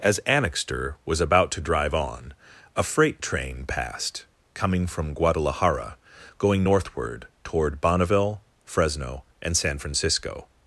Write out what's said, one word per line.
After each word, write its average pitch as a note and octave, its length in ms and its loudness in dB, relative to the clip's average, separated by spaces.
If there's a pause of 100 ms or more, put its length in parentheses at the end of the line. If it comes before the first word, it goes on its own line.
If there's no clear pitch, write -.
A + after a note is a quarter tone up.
As G#2 240 4
Annixter C#2+ 800 -2
was D#2+ 160 0
about E2+ 300 4
to - 100 -6
drive D2+ 320 0
on, A#1+ 400 -4 (420)
a - 60 0
freight - 400 2
train C2 460 -6
passed, - 580 -6 (300)
coming F#2 320 0
from D#2 260 -6
Guadalajara, D2+ 840 0 (400)
going G2+ 260 4
northward F#2 640 0 (180)
toward D2+ 380 0
Bonneville, G2 600 2 (200)
Fresno D2 600 -2 (180)
and E2+ 160 -2
San D2 220 -2
Francisco. - 680 -4 (160)